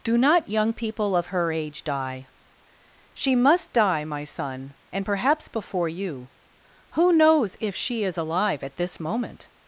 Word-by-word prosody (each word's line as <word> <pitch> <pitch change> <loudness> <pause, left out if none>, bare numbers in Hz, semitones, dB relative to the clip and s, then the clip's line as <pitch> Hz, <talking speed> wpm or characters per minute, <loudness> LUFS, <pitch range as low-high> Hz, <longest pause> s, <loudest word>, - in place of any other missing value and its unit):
Do 230 0 +2
not 300 - +4
young 215 +1 +1
people 215 -4 -2
of 175 0 +1
her 175 -2 0
age 155 -2 -5
die? 130 -3 -4 0.9
She 265 -2 +1
must 285 +9 +4
die, 195 -10 +3
my 150 -1 -5
son, 135 -2 -7 0.2
and 195 +1 -4
perhaps 260 +10 +1
before 185 -6 -3
you. 160 -8 -7 0.6
Who 350 +2 +4
knows 315 - +5
if 210 -4 -3
she 230 -4 -1
is 185 -2 -3
alive 165 -1 0
at 135 0 -8
this 175 -1 -4
moment? 225 +10 -5
195 Hz, 160 wpm, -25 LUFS, 155-235 Hz, 0.9 s, knows